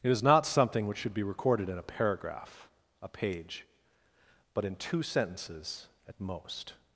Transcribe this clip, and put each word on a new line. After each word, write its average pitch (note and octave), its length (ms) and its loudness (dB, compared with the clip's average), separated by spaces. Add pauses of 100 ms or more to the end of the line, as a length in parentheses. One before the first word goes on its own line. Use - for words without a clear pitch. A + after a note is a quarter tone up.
It B2 60 2
is A#2 140 2
not D3+ 220 8
something A#2 420 4
which G2+ 100 -4
should A2 160 -4
be G#2 100 -2
recorded G2+ 460 2
in F2+ 80 -4
a F2 60 -8
paragraph, - 840 -4 (320)
a F#2+ 60 -12
page, F2 600 -6 (880)
but G2+ 120 0
in F#2+ 100 -2
two E3 280 -2
sentences F2+ 840 -4 (200)
at - 120 -18
most. - 540 -8 (220)